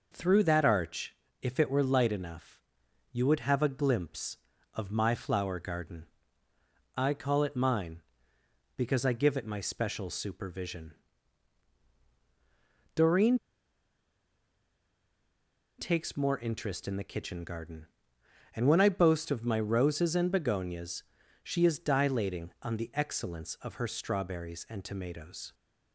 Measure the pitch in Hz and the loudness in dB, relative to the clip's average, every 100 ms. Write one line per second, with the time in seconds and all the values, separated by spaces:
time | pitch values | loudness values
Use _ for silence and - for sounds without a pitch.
0 | _ - 175 202 165 156 147 101 85 - | _ -4 4 6 6 6 6 4 2 -6
1 | - _ _ _ 127 127 139 139 135 131 | -12 _ _ _ -4 0 2 2 4 4
2 | 120 101 87 85 - - _ _ _ _ | 4 0 -4 -10 -16 -20 _ _ _ _
3 | _ 120 127 151 - 139 151 127 143 113 | _ 0 2 2 2 2 2 2 2 2
4 | 85 - - - _ _ _ - 101 107 | 0 -8 -10 -12 _ _ _ -8 -4 0
5 | 113 120 - 110 98 90 85 87 82 85 | 2 0 0 0 0 -4 -4 -6 -6 -12
6 | 80 _ _ _ _ _ _ _ _ - | -14 _ _ _ _ _ _ _ _ -2
7 | 135 139 139 143 147 131 131 113 85 82 | -2 0 0 0 0 0 0 0 -2 -10
8 | _ _ _ _ _ _ _ - 120 127 | _ _ _ _ _ _ _ -6 -2 0
9 | 131 117 143 135 107 104 - - 110 - | 0 2 2 0 -6 -6 -6 -4 -4 -4
10 | 92 - 101 90 95 90 90 87 80 - | -8 -6 -8 -8 -8 -6 -8 -8 -14 -18
11 | _ _ _ _ _ _ _ _ _ _ | _ _ _ _ _ _ _ _ _ _
12 | _ _ _ _ _ _ _ _ _ - | _ _ _ _ _ _ _ _ _ 4
13 | 160 180 220 247 _ _ _ _ _ _ | 4 6 4 4 _ _ _ _ _ _
14 | _ _ _ _ _ _ _ _ _ _ | _ _ _ _ _ _ _ _ _ _
15 | _ _ _ _ _ _ _ _ - 165 | _ _ _ _ _ _ _ _ -4 -4
16 | - - 139 139 117 113 104 90 - 98 | -2 -4 -2 -2 -4 -4 -6 -6 -6 -6
17 | 95 107 - 87 85 85 80 82 78 _ | -6 -8 -8 -10 -8 -8 -8 -12 -14 _
18 | _ _ _ _ - 113 127 170 202 185 | _ _ _ _ -12 0 4 6 4 6
19 | 165 160 - 123 120 113 107 113 143 147 | 4 4 0 -2 0 0 2 4 2 2
20 | 170 175 175 185 139 98 90 87 85 - | -2 0 0 0 0 -2 -2 -6 -8 -10
21 | _ _ _ _ - 170 170 151 - 135 | _ _ _ _ -6 2 2 2 0 2
22 | 143 127 98 87 85 _ 120 110 113 - | 2 2 0 -2 -8 _ -4 -2 -2 -4
23 | 151 - 95 85 - - 113 - 120 - | -4 -4 -6 -6 -8 -8 -10 -6 -6 -6
24 | - 101 90 87 85 85 - 107 - 101 | -2 -2 -2 -6 -6 -10 -10 -10 -6 -6
25 | 90 82 80 - - _ _ _ _ | -6 -8 -12 -14 -16 _ _ _ _